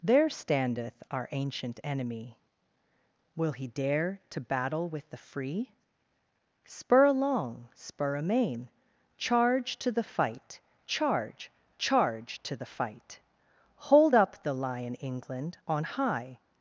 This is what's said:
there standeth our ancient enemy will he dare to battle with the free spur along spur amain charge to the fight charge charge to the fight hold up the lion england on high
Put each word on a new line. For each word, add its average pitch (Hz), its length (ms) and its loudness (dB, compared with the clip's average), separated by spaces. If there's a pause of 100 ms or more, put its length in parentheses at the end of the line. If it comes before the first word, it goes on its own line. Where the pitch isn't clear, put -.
there 277 280 4
standeth 123 800 -2
our 127 200 -6
ancient 135 520 -6
enemy 120 540 -6 (960)
will 160 160 0
he 131 160 -8
dare 147 640 -2
to 156 100 -6
battle 139 480 -2
with 156 220 -10
the - 80 -14
free 147 540 -6 (920)
spur - 400 4
along 240 720 0
spur - 420 -4
amain 151 540 0 (480)
charge 240 600 0
to 247 120 0
the 220 120 0
fight - 580 -4 (240)
charge 151 680 -2 (260)
charge 123 680 0
to 139 120 -6
the 123 80 -10
fight - 560 -8 (720)
hold 294 260 8
up 214 300 4
the 147 100 0
lion 123 420 -4
england 131 600 -8 (100)
on 151 160 -2
high 135 580 -4 (200)